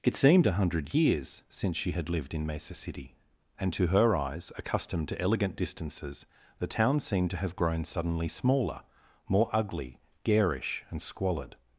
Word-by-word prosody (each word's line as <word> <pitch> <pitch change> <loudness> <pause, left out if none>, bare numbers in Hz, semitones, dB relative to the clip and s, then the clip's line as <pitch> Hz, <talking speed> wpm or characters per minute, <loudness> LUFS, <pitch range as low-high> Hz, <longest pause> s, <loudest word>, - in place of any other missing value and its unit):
It - - +2
seemed 160 +5 +8
a 100 - +3
hundred 85 -6 -1
years - - +2
since 85 -4 -3
she 90 - -1
had 85 -2 -4
lived 80 -5 -3
in 75 -1 -3
Mesa 75 -1 -5
City, 65 - -6 0.5
and 95 -1 0
to 90 -1 +3
her 105 +5 +5
eyes, 75 +2 -3
accustomed 80 -3 -2
to - - -4
elegant - - +1
distances, 75 -1 -3 0.3
the - - -2
town 135 +7 +2
seemed 95 -9 +1
to 90 - -3
have 95 0 -4
grown 80 -3 0
suddenly 85 -1 -1
smaller, 130 - +1 0.4
more 105 +4 +3
ugly, 70 - -3 0.2
garish, 100 - +1
and - - -6
squalid. 85 -7 -3
85 Hz, 170 wpm, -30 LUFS, 80-100 Hz, 0.5 s, seemed